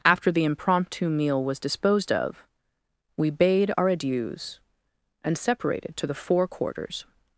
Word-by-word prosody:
After 180 +3 +6
the 165 -1 +2
impromptu 180 +3 +1
meal 145 -3 +1
was 135 +1 -3
disposed 200 +8 +1
of, - - -3 0.7
we 155 0 +1
bade 190 +6 +4
our 180 - +3
adieus 135 -10 -2 0.6
and 160 +2 -1
separated 240 -6 -2
to - - -3
the 145 - -4
four 180 +5 +1
quarters. - - -6
165 Hz, 140 wpm, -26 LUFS, 150-185 Hz, 0.7 s, After